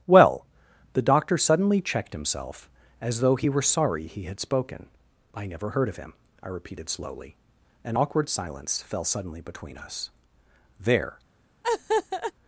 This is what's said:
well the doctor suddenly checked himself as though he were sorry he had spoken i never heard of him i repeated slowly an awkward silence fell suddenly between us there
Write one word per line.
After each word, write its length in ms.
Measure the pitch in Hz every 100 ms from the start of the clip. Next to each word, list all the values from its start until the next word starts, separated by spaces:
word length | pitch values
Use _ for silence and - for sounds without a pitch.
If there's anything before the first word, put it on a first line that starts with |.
| -
well 400 | 185 95 64 - _ _ _ -
the 100 | 131
doctor 340 | 120 143 - 139
suddenly 420 | - 160 202 202
checked 340 | - 113 -
himself 560 | 78 76 - 64 - - _ _ _
as 200 | 117 113
though 160 | 127
he 140 | 131 147
were 120 | 139
sorry 460 | 135 - 143 80 80
he 160 | 104
had 160 | 85 101
spoken 500 | - 131 131 - - _ _ _ _
i 140 | 107
never 240 | 101 82 104
heard 220 | 135 120
of 80 | 90
him 160 | 69 - _ _
i 60 | 95
repeated 400 | 92 - 85 80
slowly 480 | - 71 67 67 _ _ _ _ _
an 140 | 117 120
awkward 340 | 139 156 151
silence 500 | - 87 69 - -
fell 240 | - 98
suddenly 380 | 85 104 92 80
between 340 | 82 - 76 65
us 360 | - - - _ _ _ _ _ _ _
there 380 | 95 117 64 - _ _ _ _ 466 453 - 427 - 370 415 _